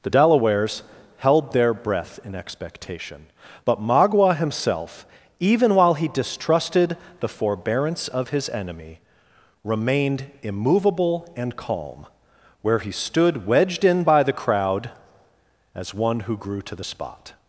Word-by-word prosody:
The - - -4
Delawares 115 -8 +4 0.3
held 140 +3 +3
their 120 -2 +3
breath 105 - -5
in - - -12
expectation; 75 +2 -12 0.4
but - - +1
Magua 185 - +4
himself, 155 -3 -4 0.3
even 225 +3 +3
while 175 -3 +6
he 160 +1 -2
distrusted 165 +5 0 0.2
the - - -3
forbearance 110 - -3
of 130 0 -4
his 140 0 -3
enemy, 80 -4 -10 0.6
remained 135 +5 -1 0.2
immovable 170 - 0
and 120 0 -6
calm, - - -8 0.5
where 115 +1 +1
he 100 -2 -9
stood 165 - 0
wedged 185 0 +2
in 180 -1 +4
by 155 -3 +6
the 135 0 0
crowd, 100 +3 -2 0.8
as 95 - -10
one 115 +2 -1
who 110 +1 -5
grew 100 -1 -8
to - - -11
the - - -12
spot. - - -11
135 Hz, 130 wpm, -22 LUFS, 110-170 Hz, 0.8 s, while